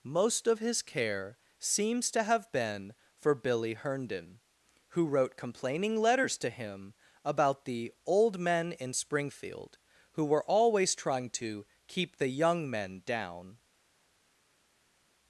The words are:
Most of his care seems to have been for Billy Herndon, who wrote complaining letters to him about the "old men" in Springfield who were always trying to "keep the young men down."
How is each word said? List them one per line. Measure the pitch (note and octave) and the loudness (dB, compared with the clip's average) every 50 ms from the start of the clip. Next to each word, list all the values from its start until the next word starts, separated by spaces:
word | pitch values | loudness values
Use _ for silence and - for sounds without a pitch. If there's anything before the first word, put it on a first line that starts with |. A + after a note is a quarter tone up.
| _ | _
Most | A#2+ D3 E3+ G3+ A#3 A3 - - | -2 0 2 2 2 2 0 0
of | A#3 A3+ | 0 0
his | G#3+ A3 A#3 A#3 - | 0 0 -2 -2 -2
care | - - - D3 A#2 A2 G2+ G2 F#2+ G2 A#2 _ _ _ _ _ | -4 -4 -2 0 0 0 -2 -4 -6 -10 -14 _ _ _ _ _
seems | - - - - G3+ A3 A#3+ B3 A#3+ - | -4 -2 0 0 2 0 0 0 -2 0
to | - A#3 A3 | 0 0 2
have | G#3 A#3 A3+ G3 _ | 4 2 2 2 _
been | - C3+ A#2 A2 G#2 G2+ G2 G2 A2 _ _ _ _ | -2 0 0 0 -2 -6 -8 -12 -14 _ _ _ _
for | _ - D3+ D3 | _ 2 2 2
Billy | B2 - B2+ A#2+ A2+ A2+ A2+ A2 | 2 2 0 0 0 0 -2 -6
Herndon, | G#2+ - D3 C3+ C3+ C3 G#2+ G#2 F2+ E2+ E2+ F#2+ A2 _ _ _ _ _ _ _ _ _ _ | -6 -6 -6 -4 -4 -4 -6 -6 -8 -8 -12 -20 -20 _ _ _ _ _ _ _ _ _ _
who | - F3 E3+ | 0 0 0
wrote | D3+ C#3 C3+ B2+ B2+ - | 2 4 2 2 2 -2
complaining | - - B2 A#2 - - B2+ C#3 E3 G3+ A3 A3 A3 | -8 -10 -10 -8 -6 -4 -2 -2 0 0 0 0 2
letters | G#3+ A3+ B3 C4+ C4 A#3 - - | 4 4 4 4 2 0 -2 -2
to | - B2 | -4 -4
him | A2 A#2+ A#2 G#2 G2 G2 G2 G2 - _ _ _ _ _ _ | -4 -6 -10 -10 -10 -12 -14 -16 -18 _ _ _ _ _ _
about | C#3+ C#3+ - D3 C#3 C#3 - _ | -2 2 4 4 4 2 0 _
the | C3 B2 A#2 A#2 A#2 _ _ _ | -6 -6 -6 -6 -8 _ _ _
"old | D#3+ F3 G3+ A3+ A#3 F#3+ F3+ | 2 4 6 6 4 2 0
men" | F3 F3 F3 E3 E3 F3 | 0 2 2 2 0 -4
in | E3+ - C3 B2+ B2+ | -6 -8 -8 -6 -4
Springfield | - - _ D3+ D3 C#3+ C#3 - - - F#2 F2+ - - - - _ _ _ _ _ _ _ _ | -6 -4 _ -2 -2 -2 -4 -8 -10 -12 -12 -12 -12 -14 -16 -20 _ _ _ _ _ _ _ _
who | - D#3 | -4 2
were | D3 D3+ D3+ - | 2 2 2 4
always | - F3+ G#3+ A#3 A#3 G#3+ G3 F#3 F3+ - | 4 4 6 6 6 6 4 2 2 0
trying | - - D#3+ C3+ B2+ B2+ A#2 | -2 -2 -2 -2 -2 -4 -6
to | - - A#2+ A2 G#2+ G2+ G2+ _ _ _ _ | -8 -6 -6 -6 -6 -8 -12 _ _ _ _
"keep | - - F#3 F3 - _ | -8 -4 -4 -4 -4 _
the | _ D3 C3 | _ -2 -2
young | B2+ C#3 D#3+ E3 F3 F3 D#3 | 0 2 2 2 2 0 -2
men | C3+ A#2+ G#2+ G2+ F#2 F#2+ F#2 _ | -4 -4 -4 -6 -6 -10 -10 _
down." | - A#2+ A2+ G#2 F2+ E2+ F2 F2+ F#2 G#2+ _ _ _ _ _ _ _ _ _ _ _ _ _ _ _ _ _ _ _ _ _ _ _ _ _ _ _ _ _ _ _ _ _ _ | -4 -4 -4 -4 -6 -10 -12 -14 -16 -20 _ _ _ _ _ _ _ _ _ _ _ _ _ _ _ _ _ _ _ _ _ _ _ _ _ _ _ _ _ _ _ _ _ _